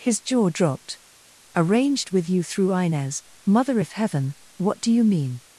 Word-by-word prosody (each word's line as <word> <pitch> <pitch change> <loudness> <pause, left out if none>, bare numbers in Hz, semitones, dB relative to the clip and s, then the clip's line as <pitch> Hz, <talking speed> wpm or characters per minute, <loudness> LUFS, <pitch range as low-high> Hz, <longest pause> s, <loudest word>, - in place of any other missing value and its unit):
His 235 -5 +2
jaw 240 -7 +1
dropped. 160 -5 -2 0.6
"Arranged 235 +10 +2
with 185 -3 0
you 185 0 +1
through 190 +3 0
Inez! 155 -6 -1 0.2
Mother 240 +4 +3
if 180 -6 -2
Heaven! 150 -11 -2 0.2
what 205 +2 -2
do 230 0 +2
you 235 0 +4
mean?" 140 - +1
190 Hz, 160 wpm, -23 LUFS, 160-225 Hz, 0.6 s, you